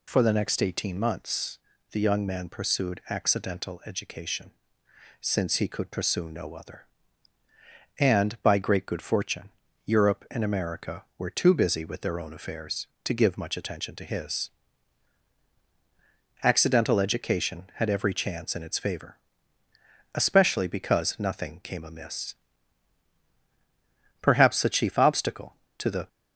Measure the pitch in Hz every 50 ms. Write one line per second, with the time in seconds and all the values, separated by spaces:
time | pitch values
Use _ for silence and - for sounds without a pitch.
0 | _ - - 135 117 113 107 107 104 - - - 113 95 90 - - 101 90 95
1 | 110 117 95 69 - - - - - - - _ _ _ _ _ _ _ - 110
2 | 104 104 101 104 101 98 92 92 90 85 - - 98 - - - 98 90 90 -
3 | _ - 104 98 _ - - 107 - 95 90 90 - - 90 87 - 107 92 -
4 | - - - - 85 82 - - - - _ _ _ _ _ _ _ _ _ -
5 | - - - _ - - - - 95 87 - - 107 92 - - 95 - - 107
6 | 95 - - 90 85 80 80 82 80 78 82 82 82 - - - - _ _ _
7 | _ _ _ _ _ _ _ _ _ _ _ _ - - - - - _ _ -
8 | 143 135 117 101 101 104 - - _ 110 101 101 95 - 101 98 - - 90 85
9 | - - 117 104 98 - - - - 101 _ _ _ _ _ _ _ - 110 107
10 | 104 101 101 _ - - - 120 110 104 104 95 87 85 82 - - - 82 87
11 | - _ _ _ 95 85 _ - - 175 185 135 101 87 - 82 80 87 90 -
12 | - 95 85 85 82 78 78 80 - - 82 80 78 78 - - - _ _ _
13 | _ - 131 117 117 98 - - 87 80 - 90 - - 82 78 - - 82 -
14 | 80 - 113 90 78 71 - - - - _ _ _ _ _ _ _ _ _ _
15 | _ _ _ _ _ _ _ _ _ _ _ _ _ _ _ _ _ _ _ _
16 | _ _ _ _ _ _ _ _ - 127 120 - - 131 131 120 110 - 120 101
17 | 98 98 117 120 - - 104 90 - - - 87 90 - - - 113 104 101 95
18 | - 101 92 - - 101 87 82 82 - - 87 82 80 - - - 104 92 80
19 | - - - _ _ _ _ _ _ _ _ _ _ _ _ _ _ _ _ _
20 | _ _ - - - - - 190 185 - - 110 92 87 - 95 - - 107 85
21 | 82 - - - 101 98 92 - - 73 78 82 _ - 92 85 80 80 82 80
22 | 76 73 - - - - - _ _ _ _ _ _ _ _ _ _ _ _ _
23 | _ _ _ _ _ _ _ _ _ _ _ _ _ _ _ _ _ _ _ _
24 | _ _ _ _ - - 123 117 139 120 - - - 131 - - 120 98 - -
25 | 131 151 147 - - 120 - - - - _ _ _ _ _ _ - 120 98 92
26 | 87 _ _ _ _ _ _